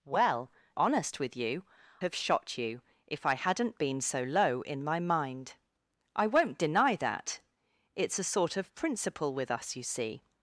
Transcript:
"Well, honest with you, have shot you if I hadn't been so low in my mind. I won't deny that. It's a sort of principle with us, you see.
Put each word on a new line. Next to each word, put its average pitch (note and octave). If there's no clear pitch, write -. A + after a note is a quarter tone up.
"Well, D3
honest G#3
with B2+
you, B2
have F3+
shot -
you A#2
if -
I C3+
hadn't F#3
been C3+
so B2+
low C3+
in C#3
my D#3
mind. C#3+
I G#3+
won't C#4
deny F#3+
that. -
It's -
a F#3
sort F3
of -
principle F#3+
with C3
us, -
you B2
see. A#2